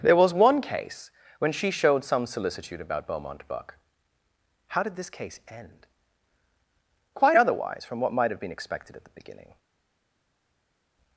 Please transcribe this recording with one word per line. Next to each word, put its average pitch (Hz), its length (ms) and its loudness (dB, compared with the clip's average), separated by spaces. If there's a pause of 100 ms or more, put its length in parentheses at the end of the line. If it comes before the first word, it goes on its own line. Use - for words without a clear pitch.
There 185 140 6
was 180 180 6
one 247 280 6
case - 500 -10 (280)
when 151 120 0
she 190 180 -2
showed 143 340 2
some 123 220 -2
solicitude 92 540 -6
about 80 280 -8
Beaumont; 73 420 -10
buck - 260 -10 (920)
how 180 140 -2
did 196 140 -6
this 180 140 -12
case - 380 -12
end? 101 380 -20 (1300)
Quite 285 240 6
otherwise 104 520 2
from 120 140 -6
what 123 120 -2
might 120 180 2
have 90 80 -8
been 92 120 -8
expected - 440 -10
at - 80 -18
the - 120 -20
beginning. - 380 -20 (1600)